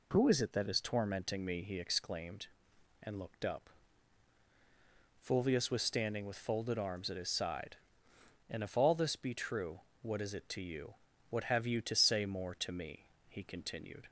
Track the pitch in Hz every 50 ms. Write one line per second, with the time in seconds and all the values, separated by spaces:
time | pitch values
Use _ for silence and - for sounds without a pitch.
0 | _ _ - 190 254 285 185 127 117 - - 104 101 104 95 - - - - 120
1 | 110 101 98 95 90 - 101 95 95 92 90 87 85 104 98 90 87 - - -
2 | - - 95 82 82 85 98 104 - - - _ _ _ - - - _ _ _
3 | - 110 104 98 90 - - _ - 98 80 - _ - - - - _ _ _
4 | _ _ - _ _ _ _ _ _ _ _ _ - - - - - - - -
5 | - _ _ - - - 131 127 123 135 127 123 120 - 131 113 - - - 120
6 | 110 107 104 104 101 101 95 - - - 110 110 113 120 117 110 101 95 90 90
7 | 95 - 92 90 87 - - - 101 85 80 67 - - - - - _ _ -
8 | _ - - - - - - _ _ - - 110 107 98 - 120 135 151 165 160
9 | 165 151 - - - 131 120 - - - 123 110 90 80 85 98 - _ _ _
10 | - 113 107 101 104 98 104 95 - - - 104 92 87 80 73 71 - - -
11 | - _ _ _ _ - - 117 - - 123 117 117 120 120 117 - - 117 -
12 | - - 117 107 104 98 98 92 92 90 87 - - - 90 90 82 76 - -
13 | - - - _ _ - - 101 95 - - 87 - - - 82 82 - - -
14 | - -